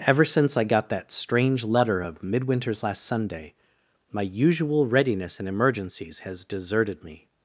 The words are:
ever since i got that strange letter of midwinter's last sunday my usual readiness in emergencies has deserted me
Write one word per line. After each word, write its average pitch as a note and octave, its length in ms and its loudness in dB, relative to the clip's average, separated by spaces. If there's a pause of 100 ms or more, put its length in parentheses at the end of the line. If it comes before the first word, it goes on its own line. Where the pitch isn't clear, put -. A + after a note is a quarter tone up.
ever D3 180 6
since C#3+ 320 2
i A#2 60 4
got G#2+ 260 2
that F#2+ 220 -6
strange B2 520 0
letter A2+ 380 2
of E2+ 240 -8
midwinter's B2 580 -2
last G2+ 220 -6
sunday A2+ 500 -4 (560)
my G#2 120 -4
usual D3 640 2
readiness A2 560 0
in G2 40 -4
emergencies G2 720 -2
has F#2 260 -12
deserted G2 600 -2
me D#2+ 260 -20 (160)